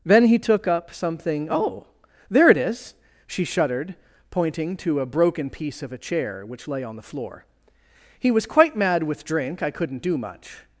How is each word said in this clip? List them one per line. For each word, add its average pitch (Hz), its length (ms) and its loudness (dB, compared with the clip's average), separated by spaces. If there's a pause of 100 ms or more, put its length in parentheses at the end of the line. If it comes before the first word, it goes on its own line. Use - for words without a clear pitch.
Then 220 220 6
he 226 140 6
took 214 280 0
up 170 260 -2
something 165 580 -6
oh! 208 340 -4 (440)
there 302 200 6
it 185 80 8
is!" 156 380 -4 (320)
She - 160 -4
shuddered, 156 520 -2 (340)
pointing 170 480 -4
to 151 220 -2
a 131 60 -2
broken 151 440 0
piece - 340 -10
of 123 80 -12
a 127 60 -12
chair 107 480 -6
which 120 220 -14
lay 139 160 -6
on 113 120 -10
the 110 60 -14
floor. 107 440 -12 (720)
"He 254 120 2
was 220 140 2
quite 311 300 4
mad 185 280 0
with 151 200 -4
drink 156 380 -4
I 151 100 -4
couldn't 135 300 -6
do 170 160 -2
much." - 480 -12 (160)